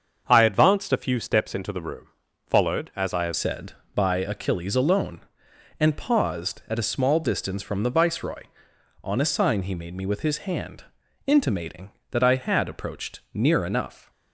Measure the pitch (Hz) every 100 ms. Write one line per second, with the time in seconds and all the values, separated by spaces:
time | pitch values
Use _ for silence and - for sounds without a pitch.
0 | _ _ - 120 113 104 156 202 - 123
1 | - 127 - 110 - 101 95 92 80 67
2 | - _ _ _ _ 110 87 92 160 -
3 | 95 90 85 85 - 82 90 - _ -
4 | 95 92 92 104 - 98 90 120 143 190
5 | 87 82 - _ _ - - - 156 151
6 | - 233 87 85 87 - - 113 107 -
7 | 131 160 160 95 - 95 - 98 117 147
8 | 170 - 82 - - _ _ _ _ _
9 | 98 107 156 - 180 104 92 90 85 90
10 | 95 101 156 143 - 165 - 85 - _
11 | _ _ - 294 - 92 82 - 92 _
12 | _ 120 123 127 214 180 90 82 82 76
13 | - - _ 101 127 151 87 120 - -
14 | - _ _